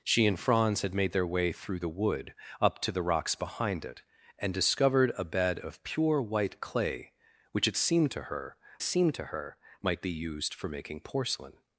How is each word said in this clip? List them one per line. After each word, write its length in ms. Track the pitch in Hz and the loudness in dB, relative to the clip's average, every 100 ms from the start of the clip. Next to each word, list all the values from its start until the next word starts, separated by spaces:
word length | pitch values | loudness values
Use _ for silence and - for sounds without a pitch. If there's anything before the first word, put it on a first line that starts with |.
She 220 | - - | 2 4
and 140 | 107 92 | 4 4
Franz 420 | - 117 110 101 | 4 4 4 2
had 120 | 98 | -2
made 180 | 98 95 | 0 0
their 160 | 95 90 | 0 0
way 240 | 90 90 | 2 0
through 280 | - - 90 | -2 -6 -4
the 100 | 85 | -4
wood 440 | 85 107 71 67 - - - | -2 -2 -2 -6 -16 -20 2
up 200 | 104 - | 2 2
to 100 | - | -4
the 120 | 92 | -2
rocks 320 | 87 82 - | 2 0 0
behind 500 | - 87 - 113 87 | -6 -6 -2 -2 -2
it, 160 | 65 64 _ _ - - | -6 -12 _ _ -20 -6
and 140 | 98 | -4
discovered 600 | 92 - - 135 131 127 110 | 0 0 4 4 4 2 0
a 60 | |
bed 360 | 87 95 92 87 | -2 0 2 0
of 240 | 80 - | -6 -10
pure 380 | - - 160 151 | -6 0 2 2
white 380 | 110 107 101 - | 0 0 0 -2
clay, 500 | - 120 90 64 - _ _ _ _ | -4 -2 0 -2 -10 _ _ _ _
which 160 | 107 - | 0 0
it 100 | - | 0
seemed 320 | - 170 147 | 2 4 4
to 120 | - | 0
her 320 | 71 73 69 - - - | -6 -6 -8 -14 -20 -10
seemed 300 | - 180 170 | -2 4 4
to 120 | - 73 | 2 -6
her 300 | 78 71 - - - | -6 -8 -14 -20 -2
might 200 | 95 87 | 0 0
be 80 | 92 | -2
used 440 | 80 82 76 - | -2 -4 -4 -6
for 140 | - 87 | -6 -6
making 320 | 73 - 78 | -6 -8 -10
porcelain. 540 | - 135 123 - 67 65 _ | -6 -6 -4 -6 -8 -18 _